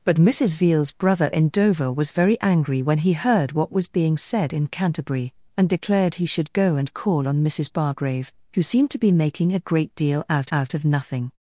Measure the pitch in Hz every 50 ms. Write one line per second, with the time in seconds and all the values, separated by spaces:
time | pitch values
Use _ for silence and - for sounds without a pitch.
0 | _ 190 160 160 165 214 269 - 285 196 156 156 180 175 165 156 147 143 - _
1 | 185 190 190 175 156 - - 156 156 156 - 202 202 214 185 156 139 127 123 143
2 | 151 143 - 170 175 196 226 - - 196 180 165 143 143 135 131 127 147 156 151
3 | 156 190 170 156 175 247 240 196 143 127 143 151 160 - - 190 180 - - 185
4 | 165 160 156 151 - - - 220 165 139 - 147 147 143 - - 190 175 156 -
5 | 139 - 135 131 123 127 _ - - - _ - 190 170 185 165 - - 202 196
6 | 190 175 - - 175 165 - - 156 - _ 196 196 185 156 139 139 131 _ -
7 | - 214 175 147 135 135 143 147 151 151 - - 151 - _ 175 156 143 139 -
8 | 143 135 131 127 131 - _ - - _ - 190 160 - - 247 285 285 - 226
9 | 220 208 180 165 156 151 - - 170 175 190 185 - - 165 160 156 - _ -
10 | 151 143 143 147 - - 160 143 135 - 160 147 135 131 - 156 151 147 147 139
11 | 131 - 135 127 123 127 _ _ _ _